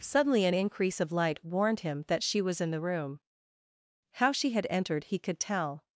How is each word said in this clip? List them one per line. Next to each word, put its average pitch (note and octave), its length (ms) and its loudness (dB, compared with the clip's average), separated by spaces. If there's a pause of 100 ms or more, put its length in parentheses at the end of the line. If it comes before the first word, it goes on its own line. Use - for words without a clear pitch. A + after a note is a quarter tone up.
Suddenly C4+ 440 4
an F3 100 4
increase F#3+ 480 0
of D#3 100 0
light E3 320 0
warned G3+ 380 0
him D3 260 -4
that - 160 0
she - 180 0
was F#3 200 -2
in E3 100 0
the D#3 100 -4
room. D#3 380 -4 (920)
How C4 180 2
she C#4 200 0
had A3+ 180 0
entered F3+ 360 0
he F#3+ 140 -4
could - 200 -4
tell. D#3 440 -4 (160)